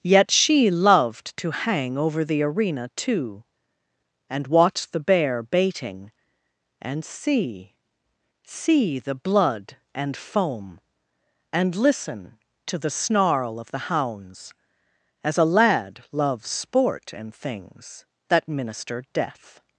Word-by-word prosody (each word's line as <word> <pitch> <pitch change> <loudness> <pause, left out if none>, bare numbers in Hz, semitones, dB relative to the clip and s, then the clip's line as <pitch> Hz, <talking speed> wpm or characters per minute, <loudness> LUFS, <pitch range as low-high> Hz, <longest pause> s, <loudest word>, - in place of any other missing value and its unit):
Yet 195 +1 +6
she 280 -9 +6
loved 175 - +4
to 170 - -4
hang 140 - -2
over 160 +1 -1
the 155 -1 -1
arena 150 - -1
too 120 - -3 0.9
and 135 +1 -5
watch 170 +5 +4
the 165 - -4
bear 145 -8 +2
baiting 115 - -2 0.7
and 140 +6 -6
see 120 - -3 0.7
see 260 - +1
the 135 +1 -6
blood 135 - 0 0.2
and 140 0 -5
foam 115 - -4 0.7
and 180 +1 +1
listen 125 - -1 0.3
to 180 - -4
the 155 -1 -3
snarl 140 - +1
of 115 - -14
the 135 +5 -7
hounds, 110 - -5 0.7
as 150 0 -2
a 165 - +6
lad 165 - +3
loves 140 -7 -2
sport 260 0 -1
and 110 0 -12
things 110 - -12 0.2
that 165 -2 +3
minister 120 -3 -7
death. - - -6
150 Hz, 120 wpm, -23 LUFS, 120-185 Hz, 0.9 s, Yet